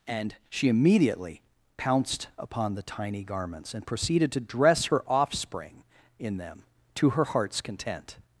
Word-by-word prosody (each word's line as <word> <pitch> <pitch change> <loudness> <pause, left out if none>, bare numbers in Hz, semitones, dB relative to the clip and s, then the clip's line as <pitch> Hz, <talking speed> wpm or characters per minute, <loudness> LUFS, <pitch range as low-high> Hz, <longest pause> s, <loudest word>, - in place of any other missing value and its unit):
And 110 -2 -5
she 135 - +2
immediately 115 - +4 0.4
pounced 130 0 0
upon 110 -3 -4
the 100 - -9
tiny 100 -1 -7
garments 90 -5 -8
and 110 -2 -9
proceeded 155 +6 +1
to 135 - -1
dress 135 +8 +4
her - - +1
offspring 135 +1 -1 0.4
in 105 -5 -5
them 90 -2 -13 0.3
to - - +4
her - - +2
heart's - - -1
content. - - -9
115 Hz, 145 wpm, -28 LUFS, 100-135 Hz, 0.4 s, immediately